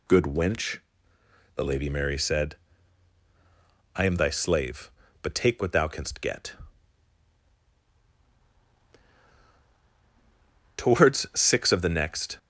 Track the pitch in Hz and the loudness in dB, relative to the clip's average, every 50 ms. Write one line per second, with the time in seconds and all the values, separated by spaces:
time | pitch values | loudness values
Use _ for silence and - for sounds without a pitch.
0 | _ - 92 92 80 71 69 80 85 92 117 - - - - - _ _ _ _ | _ 6 4 4 4 2 -2 0 0 0 0 -2 -6 -8 -8 -10 _ _ _ _
1 | _ _ _ _ _ _ _ _ _ _ _ - 67 69 69 67 73 73 71 71 | _ _ _ _ _ _ _ _ _ _ _ -6 -4 -2 -2 -2 -2 -4 -4 -2
2 | 71 71 69 69 - - 78 76 76 76 - _ _ _ - _ _ _ _ _ | -2 -2 -2 -4 -2 -2 0 0 -2 -4 -6 _ _ _ -20 _ _ _ _ _
3 | _ _ _ _ _ _ _ _ _ _ _ _ _ _ _ _ _ _ _ - | _ _ _ _ _ _ _ _ _ _ _ _ _ _ _ _ _ _ _ 0
4 | 95 95 90 87 80 71 - - - - 87 78 67 62 60 - - - _ _ | 0 0 2 2 0 0 0 -4 0 0 0 0 0 -4 -10 -14 -18 -20 _ _
5 | _ _ _ _ - 76 - - - 120 117 - 101 87 - 82 80 78 - - | _ _ _ _ -10 -8 -6 0 0 0 0 0 -6 0 0 0 0 0 -6 -10
6 | 67 - - - - - - - - - - - - - _ _ _ _ _ _ | -10 -10 -12 -8 -8 -8 -8 -8 -14 -18 -18 -18 -20 -20 _ _ _ _ _ _
7 | _ _ _ _ _ _ _ _ _ _ _ _ _ _ _ _ _ _ _ _ | _ _ _ _ _ _ _ _ _ _ _ _ _ _ _ _ _ _ _ _
8 | _ _ _ _ _ _ _ _ _ _ _ _ _ _ _ _ _ _ - - | _ _ _ _ _ _ _ _ _ _ _ _ _ _ _ _ _ _ -20 -20
9 | _ _ _ _ _ _ _ _ _ _ _ _ _ _ _ _ _ _ _ _ | _ _ _ _ _ _ _ _ _ _ _ _ _ _ _ _ _ _ _ _
10 | _ _ _ _ _ _ _ _ _ _ _ _ _ _ _ - - 131 120 - | _ _ _ _ _ _ _ _ _ _ _ _ _ _ _ -2 2 4 6 8
11 | 160 135 - - - - - - - - - - - - - 90 87 87 82 80 | 8 6 6 2 -6 -4 -2 0 2 2 2 2 2 0 0 2 2 0 0 0
12 | 73 71 - - - - - - _ | -2 -4 -6 -10 -10 -10 -12 -16 _